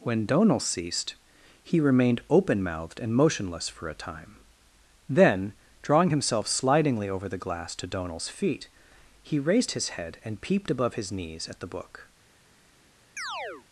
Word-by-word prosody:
When 115 -3 -1
Donal 205 - +5
ceased, 85 0 -2 0.5
he 170 - +1
remained 125 -5 +4
open 145 - +4
mouthed 80 -2 -7
and 115 -1 -3
motionless 105 - +2
for - - -11
a - - -8
time; - - -13 0.7
then, 95 +2 +5 0.3
drawing 155 +5 +5
himself 135 - +1
slidingly 130 -6 +3
over 95 0 -5
the 95 - -7
glass 85 -2 -7
to 95 - -8
Donal's 90 -3 -6
feet, - - -4 0.5
he 150 - -2
raised 200 - +2
his 125 - -2
head 85 -1 -10
and 110 -3 -9
peeped 195 - -2
above 125 -2 0
his 110 -6 -6
knees 85 -4 -8
at - - -15
the - - -10
book. - - -14
110 Hz, 150 wpm, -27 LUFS, 95-145 Hz, 0.7 s, Donal